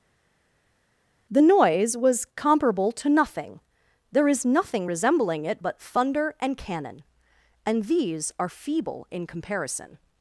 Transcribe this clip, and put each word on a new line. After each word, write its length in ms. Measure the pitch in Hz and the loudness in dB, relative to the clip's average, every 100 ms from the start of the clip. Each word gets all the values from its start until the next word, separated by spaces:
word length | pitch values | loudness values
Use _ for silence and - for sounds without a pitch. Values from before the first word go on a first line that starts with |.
| _ _ _ _ _ _ _ _ _ _ _ _ _ | _ _ _ _ _ _ _ _ _ _ _ _ _
The 120 | 233 | 6
noise 560 | 311 403 214 165 226 240 | 6 8 6 4 0 2
was 280 | 254 240 | 0 0
comparable 680 | - - 294 302 269 190 196 | -6 -4 2 4 2 0 -2
to 160 | - 294 | -2 2
nothing; 500 | 302 294 - 101 98 _ _ _ _ _ | 2 2 -4 -12 -18 _ _ _ _ _
there 160 | 269 294 | 2 2
is 160 | 277 | 2
nothing 420 | 247 285 415 214 | 2 0 0 -4
resembling 640 | 175 170 226 330 202 160 156 | -4 0 2 2 0 -2 -4
it 180 | 214 | -6
but 180 | 175 - | -6 -8
thunder 540 | - - 262 285 311 - | -6 -2 0 -2 -4 -4
and 180 | 262 262 | -6 -6
cannon, 460 | - 170 131 98 _ _ _ _ _ _ | -8 -8 -8 -14 _ _ _ _ _ _
and 200 | - 226 | -2 -2
these 480 | 208 349 214 160 - - | 0 0 0 -4 -8 -6
are 100 | 180 | -8
feeble 560 | - - 311 220 - - | -8 -4 -4 -4 -10 -10
in 160 | 180 170 | -10 -8
comparison. 720 | 170 160 202 139 - - 147 _ _ | -10 -8 -6 -6 -10 -12 -20 _ _